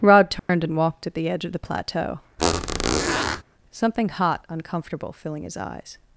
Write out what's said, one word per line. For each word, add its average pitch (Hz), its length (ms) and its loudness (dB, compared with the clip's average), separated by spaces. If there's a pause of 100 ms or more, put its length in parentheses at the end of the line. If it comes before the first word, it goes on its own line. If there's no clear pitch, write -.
Rod 202 300 8
turned 175 320 0
and 160 120 -2
walked 160 300 0
at 202 80 -6
the 160 160 -2
edge 180 160 -4
of - 80 -8
the 165 60 -6
plateau, - 600 -6 (1500)
something 226 380 0
hot 170 400 -2
uncomfortable 160 640 -8
filling 151 300 -10
his - 140 -12
eyes. - 400 -12 (200)